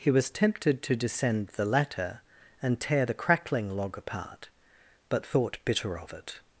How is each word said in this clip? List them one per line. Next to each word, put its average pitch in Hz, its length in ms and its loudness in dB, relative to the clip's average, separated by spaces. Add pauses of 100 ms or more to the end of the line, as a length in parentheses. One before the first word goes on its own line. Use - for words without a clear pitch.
He - 80 4
was 131 220 4
tempted 185 500 2
to 131 140 0
descend 113 540 0
the - 140 -2
ladder 104 600 0 (360)
and 123 200 0
tear 143 260 2
the 113 80 -4
crackling 123 640 0
log 98 220 -6
apart, - 500 -12 (600)
but 117 140 0
thought - 400 0
bitter 107 360 -2
of 85 120 -14
it. - 300 -16 (180)